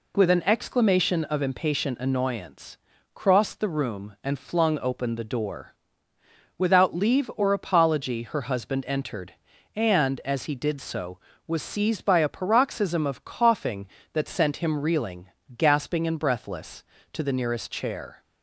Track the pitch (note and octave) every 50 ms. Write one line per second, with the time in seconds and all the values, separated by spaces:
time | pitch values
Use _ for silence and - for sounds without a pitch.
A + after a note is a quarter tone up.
0 | _ _ - G3+ G3 E3 F3+ F3 - F3+ A3+ - - - - B3+ A3+ G#3 F3+ F#3
1 | - - F#3 E3+ D#3 - D#3 C#3+ C#3+ C3 C3 - - D#3 D3 - - C#3+ B2+ -
2 | B2+ C3+ C3 B2+ B2+ C3 B2 G#2+ F2+ D2+ - - - - - _ _ _ _ _
3 | _ _ _ - - G3+ F3+ G3 G#3+ - - _ G#3+ F#3+ D#3+ D3+ C#3 A#2+ G#2 G2
4 | G2+ G#2 G#2 _ - C#3 C#3+ C3+ - - - F3 E3 D#3+ D#3 C3 - B2+ B2+ -
5 | B2+ A#2 A#2 A2+ A2+ A2 - A#2 A2 G2 F2 C#2+ - - _ _ _ _ _ _
6 | _ _ _ _ _ _ _ _ _ _ _ _ F#3 F3 F#3 F3+ F#3+ - - F3
7 | G3 A3 B3 C#4 C4 - - - G#3 G3 G3+ G3 - - G3 E3+ E3 E3 D#3+ D3+
8 | C#3 C3 A#2+ A2+ A#2 - - D3 A#2+ A2 C3+ B2 - _ C3+ C3+ C3 - C#3 C#3
9 | C3+ - - G2+ F2+ F2 - _ _ _ _ _ _ _ _ G#3+ A3+ A3+ G3+ E3
10 | C#3 C3 C3+ C3 - C3+ C#3 C3 - - C#3+ B2 - D3 D3 C#3 - - - A2
11 | F2+ F2+ F#2 _ _ _ _ _ _ - E3 D#3 - - - G#3+ G#3 A3 A3 -
12 | - - F#3 E3+ D#3 C#3+ - - F#3 F#3+ A3 A#3+ C#4 - - - G#3+ E3 E3 D#3+
13 | D3+ C#3+ C3 - _ - - - A#3+ A#3 A3 - - B2+ G#2 G2 G2 - - -
14 | - _ _ D#3 D3 - - - D#3+ D3 C#3 - E3+ D#3+ D#3 D3 C#3+ D#3+ E3+ D3+
15 | A#2 G2 F2+ F2 F#2 - _ _ _ - B2 - D#3+ D3 C#3+ D3 - - - E3
16 | E3 E3 E3 D3+ - C#3 B2 A2+ - G#2 F#2+ D#2+ E2+ - - - _ _ _ -
17 | _ _ - - C#3+ C#3 C3 B2+ B2 A#2+ A#2+ A#2 - - - - - A#2 G#2 F2
18 | D2 C2 - - _ _ _ _